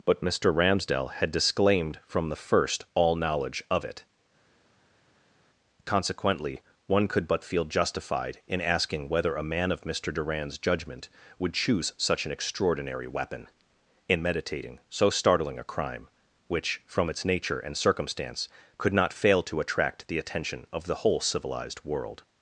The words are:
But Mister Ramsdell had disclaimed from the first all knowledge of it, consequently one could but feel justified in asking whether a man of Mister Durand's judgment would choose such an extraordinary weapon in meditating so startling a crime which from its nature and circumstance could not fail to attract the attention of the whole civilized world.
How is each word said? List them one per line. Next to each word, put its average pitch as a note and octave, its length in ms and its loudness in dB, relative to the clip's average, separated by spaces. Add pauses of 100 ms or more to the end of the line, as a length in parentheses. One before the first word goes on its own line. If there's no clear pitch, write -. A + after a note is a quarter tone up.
But - 180 4
Mister F2+ 280 2
Ramsdell E2+ 600 2
had E2+ 180 -2
disclaimed E2+ 760 2
from E2 220 -2
the D2+ 60 -2
first - 500 2 (100)
all E2+ 200 4
knowledge D#2 540 -2
of F2+ 160 0
it, - 180 -12 (1800)
consequently F2+ 800 0 (240)
one G2+ 220 4
could F2+ 180 0
but E2 180 0
feel E2+ 200 0
justified D#2 800 -2
in F#2 160 -4
asking E2 480 -2
whether E2 260 2
a D2+ 80 -4
man F2 280 0
of E2 120 -4
Mister D#2+ 280 -4
Durand's D2+ 480 -4
judgment D#2+ 500 -2 (300)
would F2+ 140 0
choose F#2+ 440 0
such - 280 0
an D2+ 60 -6
extraordinary C#2+ 760 -2
weapon A#2+ 400 -6 (600)
in E2+ 140 4
meditating D2+ 580 -4 (100)
so G2+ 200 4
startling D#2+ 480 2
a A#1+ 60 -12
crime B1 420 -6 (400)
which - 400 -2
from F2 240 0
its - 160 -6
nature F2+ 320 0
and D2 180 -8
circumstance - 720 -2 (300)
could G2 160 2
not F#2+ 180 4
fail G2 300 4
to D#2+ 180 -4
attract - 460 -2
the D#2+ 140 -4
attention - 520 -8
of E2 140 -8
the E2+ 100 -2
whole F2 240 2
civilized B1+ 640 -6
world. B1+ 380 -6 (200)